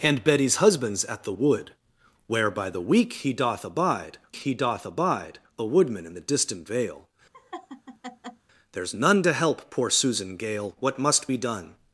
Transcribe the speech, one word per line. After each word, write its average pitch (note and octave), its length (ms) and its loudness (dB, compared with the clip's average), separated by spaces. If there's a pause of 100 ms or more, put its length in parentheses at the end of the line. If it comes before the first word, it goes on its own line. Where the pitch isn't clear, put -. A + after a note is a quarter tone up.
And D3 200 2
Betty's C#3 320 4
husband's B2 500 4
at A2+ 200 -10
the G#2 80 -6
wood, A2+ 380 0 (540)
Where A2+ 240 0
by F#2+ 220 -4
the F2+ 100 -6
week G#3+ 320 2
he C3+ 200 -4
doth A#2+ 300 -2
abide G2+ 540 -2 (180)
he C3 200 -4
doth A#2 300 -2
abide, G2+ 540 -4 (220)
A A2+ 60 -4
woodman A2+ 400 2
in E2 80 -14
the F2 80 -14
distant G2+ 460 -4
vale; G#2 380 -4 (1700)
There's F2+ 220 -6
none F3+ 280 4
to E3 100 4
help D3 380 0
poor B2 200 0
Susan G#2 460 0
Gale, G#2 440 -6
What C3 180 0
must C#3 300 2
be C3 100 -2
done? G#2+ 380 -6 (200)